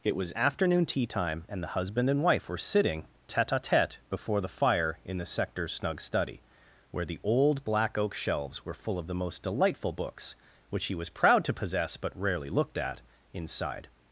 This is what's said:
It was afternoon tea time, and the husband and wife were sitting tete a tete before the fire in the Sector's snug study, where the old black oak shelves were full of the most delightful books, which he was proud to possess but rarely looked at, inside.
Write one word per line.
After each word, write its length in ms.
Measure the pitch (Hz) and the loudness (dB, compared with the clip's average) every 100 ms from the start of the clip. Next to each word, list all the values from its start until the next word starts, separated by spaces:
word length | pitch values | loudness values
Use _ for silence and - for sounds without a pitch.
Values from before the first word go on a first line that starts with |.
It 120 | 107 | 0
was 180 | 78 87 | 0 -2
afternoon 520 | 107 131 - 180 180 | 2 0 4 4 4
tea 220 | 175 139 117 | 4 0 0
time, 360 | 104 85 80 82 | 0 0 -2 -4
and 120 | 98 | -6
the 140 | 82 | -2
husband 340 | 95 95 110 127 | -2 0 0 2
and 140 | 143 | 2
wife 260 | 170 135 - | 4 2 0
were 80 | 87 | -4
sitting 500 | - 208 110 78 - _ - | 2 2 2 -2 -8 _ -4
tete 240 | - 117 | -2 0
a 80 | 131 | -2
tete 400 | - 156 80 - _ | 2 2 2 -4 _
before 300 | 95 - 104 | -6 0 0
the 80 | 92 | -2
fire 500 | - 131 95 82 78 | 0 2 2 0 -4
in 140 | - 92 | -6 -4
the 80 | |
Sector's 480 | 90 - 98 - 82 | -2 -2 -2 -4 -6
snug 280 | - 87 80 | -4 -4 -4
study, 400 | - 107 - - _ - - - _ | -2 -2 -2 -6 _ -20 -20 -20 _
where 140 | - | -4
the 140 | 82 82 | -4 -2
old 400 | 104 120 147 139 | 2 4 4 2
black 340 | 110 107 110 - | 0 2 2 0
oak 160 | 104 | -2
shelves 500 | - - 78 71 - | -2 0 0 -2 -8
were 120 | - 82 | -10 -6
full 240 | - 92 | -4 -4
of 80 | 82 | -2
the 80 | 90 | -2
most 260 | 90 - | -2 -4
delightful 500 | 95 110 190 147 95 | -4 2 2 2 -4
books, 440 | 82 80 - - - - - _ | -2 -6 -6 -8 -10 -20 -20 _
which 160 | 101 - | -4 -2
he 80 | |
was 160 | 90 82 | -4 -4
proud 340 | - 185 233 - | 4 6 6 2
to 80 | |
possess 440 | - 95 90 82 - | -2 -2 -2 -2 -4
but 180 | 87 92 | -6 -2
rarely 320 | 98 87 71 | 0 0 0
looked 300 | 104 147 85 | 0 0 -2
at, 240 | 67 - - _ _ | -4 -6 -16 _ _
inside. 540 | 95 80 - 78 52 - _ _ | -8 -4 -2 -2 -6 -12 _ _